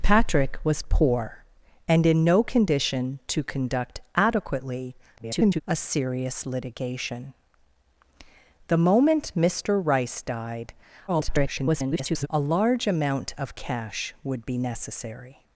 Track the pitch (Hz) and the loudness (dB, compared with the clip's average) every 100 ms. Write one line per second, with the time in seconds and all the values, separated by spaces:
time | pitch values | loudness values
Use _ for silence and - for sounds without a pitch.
0 | - 208 226 151 135 - 156 151 - - | 8 6 6 2 0 -2 -2 -2 2 4
1 | 147 120 110 - _ _ _ _ - 165 | 4 2 -4 -12 _ _ _ _ 2 4
2 | 165 160 160 185 233 254 196 143 - 127 | 6 4 6 4 4 2 4 2 0 -2
3 | 127 135 - - 139 143 127 127 123 - | -4 -6 -4 -4 -4 -4 -2 -2 -4 -12
4 | - - 214 226 - 135 131 127 127 - | -4 0 2 0 -4 -6 -6 -8 -10 -14
5 | _ _ 117 - 208 160 - 165 - 151 | _ _ -6 2 2 2 -2 -4 -2 -2
6 | 131 127 131 - 131 127 127 - 127 127 | -2 -2 -4 -6 -6 -6 -6 -8 -6 -6
7 | - 120 135 - _ _ _ _ _ _ | -8 -10 -12 -18 _ _ _ _ _ _
8 | _ _ - _ _ _ - 165 170 214 | _ _ -20 _ _ _ -2 2 4 4
9 | 294 320 - 170 170 - - 202 160 135 | 4 2 -2 0 0 0 -2 0 2 0
10 | 123 - - 117 117 117 117 - _ - | -2 -8 -8 -6 -6 -8 -12 -16 _ -18
11 | - 165 - 147 139 - 135 160 135 156 | -2 0 2 2 2 0 0 0 0 -4
12 | - 160 143 151 143 170 226 247 214 170 | -2 -4 -2 -2 0 0 2 0 0 0
13 | 143 139 - - 135 - - 120 113 - | 0 -2 -6 -8 -8 -8 -6 -6 -6 -8
14 | - - 135 127 113 123 123 117 - - | -10 -10 -8 -6 -4 -4 -4 -6 -8 -10
15 | 113 120 123 - _ | -10 -12 -18 -20 _